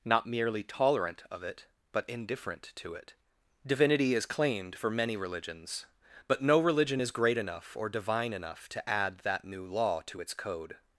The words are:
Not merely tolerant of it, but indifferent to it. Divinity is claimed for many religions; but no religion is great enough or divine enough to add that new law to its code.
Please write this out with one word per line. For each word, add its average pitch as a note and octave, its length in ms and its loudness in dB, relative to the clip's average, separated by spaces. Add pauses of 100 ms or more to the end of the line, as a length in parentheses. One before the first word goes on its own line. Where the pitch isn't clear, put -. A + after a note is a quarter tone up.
Not A2+ 220 4
merely A2+ 380 -2
tolerant G#2+ 640 0
of F2+ 140 -10
it, - 240 -10 (240)
but - 180 -2
indifferent A#2 680 -8
to E2+ 200 -10
it. - 180 -16 (520)
Divinity C#3 500 6
is A2 100 2
claimed G#2+ 500 0
for - 160 -2
many A2+ 280 0
religions; E2+ 720 -8 (420)
but C3 120 2
no D3 200 6
religion D3 400 2
is B2 100 0
great A#2 300 4
enough F2 360 -8
or A2 140 -4
divine A2 440 -2
enough E2+ 360 -10
to - 200 -6
add G2 300 0
that F#2+ 240 -2
new F#2+ 220 -10
law F#2 400 0
to - 160 -12
its - 160 -10
code. E2 440 -8 (200)